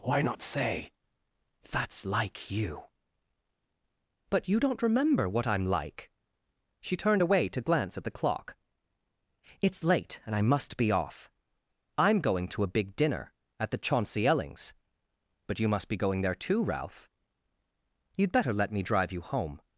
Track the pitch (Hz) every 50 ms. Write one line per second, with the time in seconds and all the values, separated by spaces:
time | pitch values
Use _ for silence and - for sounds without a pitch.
0 | - 123 131 143 139 123 113 - - - - 143 127 - 85 82 - - _ _
1 | _ _ _ _ _ _ _ _ _ _ _ _ _ - - - - - - -
2 | - 95 101 113 113 101 _ - - - 98 107 107 87 73 - - - _ _
3 | _ _ _ _ _ _ _ _ _ _ _ _ _ _ _ _ _ _ _ _
4 | _ _ _ _ _ _ 196 185 - - 196 226 285 269 247 - 240 226 220 247
5 | 285 311 294 165 107 90 98 120 117 120 104 98 95 92 92 80 71 78 - -
6 | - _ _ _ _ _ _ _ _ _ _ _ _ _ _ _ - - 185 175
7 | - 214 214 196 180 165 196 175 113 92 - 127 117 - 170 147 101 92 - -
8 | - 110 _ - - 135 85 - - - - _ _ _ _ _ _ _ _ _
9 | _ _ _ _ _ _ _ _ _ - - _ - 190 - - 165 160 185 123
10 | - - - - - - 107 104 104 113 139 143 - - - - 120 104 101 90
11 | 76 - - - - - _ _ _ _ _ _ _ _ _ _ _ _ _ -
12 | 160 196 220 202 - 123 95 90 90 90 - - 104 92 - 113 98 98 - -
13 | 147 156 113 69 - - _ _ _ _ _ _ 113 - - 107 - - 147 123
14 | 107 - - 107 104 135 160 139 85 73 78 - - - - _ _ _ _ _
15 | _ _ _ _ _ _ _ _ _ - 101 - 110 107 104 98 - _ 110 95
16 | 107 98 95 95 95 92 92 - - - 190 233 208 113 78 65 69 - - -
17 | - _ _ _ _ _ _ _ _ _ _ _ _ _ _ _ _ _ _ _
18 | _ _ _ - 196 185 - 156 - 135 104 104 104 - 107 101 92 - 113 98
19 | 92 87 92 87 85 - - 127 92 76 71 69 _ _ _